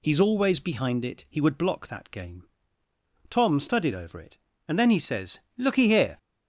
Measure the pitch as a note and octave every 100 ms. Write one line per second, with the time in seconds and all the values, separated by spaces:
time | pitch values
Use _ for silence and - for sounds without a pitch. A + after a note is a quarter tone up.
0 | D#3 D3+ G3+ G#3+ G3 F3+ F3 A#2 B2+ B2
1 | B2 - - D#3 D3+ D3 F3+ - - G#2+
2 | - G#2 F2 F2+ - _ _ _ _ _
3 | _ _ _ A#3+ A3+ C#3+ - A#3 E3 F#2+
4 | E2+ E2+ - - _ _ - E3 A#3+ G3
5 | - A2 F#2 - _ - C4 C4 A3+ G#3+
6 | A2 - _ _